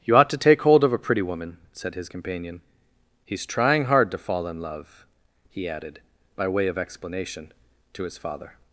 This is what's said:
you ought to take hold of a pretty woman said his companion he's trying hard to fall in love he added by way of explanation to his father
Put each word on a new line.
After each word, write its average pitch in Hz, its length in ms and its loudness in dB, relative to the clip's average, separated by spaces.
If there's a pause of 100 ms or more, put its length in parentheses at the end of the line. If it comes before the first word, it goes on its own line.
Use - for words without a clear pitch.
you 113 120 2
ought 139 160 8
to - 60 -2
take 151 240 6
hold 151 220 6
of 127 100 2
a 117 40 -2
pretty 107 240 0
woman 87 360 -6 (140)
said - 240 -10
his 90 140 -8
companion 87 540 -10 (640)
he's - 200 -8
trying 139 400 0
hard 123 260 2
to 95 60 -6
fall 90 300 -4
in 82 140 -8
love 78 440 -12 (460)
he 92 160 -8
added 78 340 -8 (340)
by 98 120 -2
way 95 200 0
of 87 100 -2
explanation 87 760 -8 (400)
to 98 100 -8
his 87 140 -8
father - 420 -12 (140)